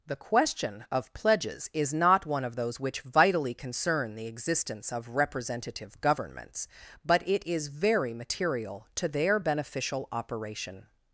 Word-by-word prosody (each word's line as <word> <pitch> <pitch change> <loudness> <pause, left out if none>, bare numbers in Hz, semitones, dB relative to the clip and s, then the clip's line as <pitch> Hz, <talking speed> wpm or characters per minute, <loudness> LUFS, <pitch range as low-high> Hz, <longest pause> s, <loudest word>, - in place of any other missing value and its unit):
The - - -4
question 115 - +1
of 130 -1 -2
pledges 220 0 +1
is 150 -2 0
not 175 +4 +6
one 145 -3 -1
of 120 -1 -5
those 120 -1 -3
which 135 0 -4
vitally 155 -1 +5
concern 125 - -2
the 110 0 -9
existence 115 -1 -2
of 120 -1 -6
representative 125 -2 -3
governments, - - -1 0.4
but 175 +1 +4
it 195 +1 +1
is 165 -3 -2
very 150 - +1
material 115 - -3
to 175 - 0
their 160 +8 +2
beneficial 145 -6 -2
operation. 110 -5 -7
135 Hz, 140 wpm, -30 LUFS, 120-165 Hz, 0.4 s, not